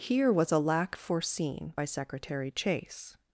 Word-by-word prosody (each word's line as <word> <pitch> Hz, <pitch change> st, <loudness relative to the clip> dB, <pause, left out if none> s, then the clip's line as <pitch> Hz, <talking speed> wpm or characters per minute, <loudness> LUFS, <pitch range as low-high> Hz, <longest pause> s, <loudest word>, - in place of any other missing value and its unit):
Here 255 Hz, -1 st, +4 dB
was 160 Hz, -3 st, +3 dB
a 160 Hz, -, +6 dB
lack 160 Hz, +4 st, +2 dB
foreseen 165 Hz, -3 st, -2 dB
by 145 Hz, -, -2 dB
Secretary 140 Hz, -1 st, -5 dB
Chase. -, -, -3 dB
160 Hz, 145 wpm, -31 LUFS, 145-170 Hz, -, a